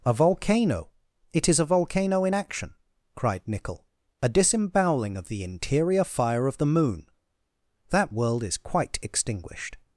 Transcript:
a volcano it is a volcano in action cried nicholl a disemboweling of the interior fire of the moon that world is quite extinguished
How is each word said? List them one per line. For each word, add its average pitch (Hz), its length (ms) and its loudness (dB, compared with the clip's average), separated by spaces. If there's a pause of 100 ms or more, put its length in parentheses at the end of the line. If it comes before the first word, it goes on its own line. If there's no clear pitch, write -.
a 120 100 2
volcano 170 760 2 (440)
it 160 140 2
is 165 120 4
a 160 60 2
volcano 185 580 2
in 190 120 2
action - 420 -6 (400)
cried 98 320 -2
nicholl 98 380 -8 (360)
a 127 80 0
disemboweling 180 880 2
of 90 100 -10
the 101 160 -6
interior 151 600 0
fire 120 440 0
of 135 100 -4
the 156 80 0
moon 147 420 0 (840)
that 180 240 0
world 117 300 0
is 95 140 -6
quite - 460 -4
extinguished - 760 -8 (180)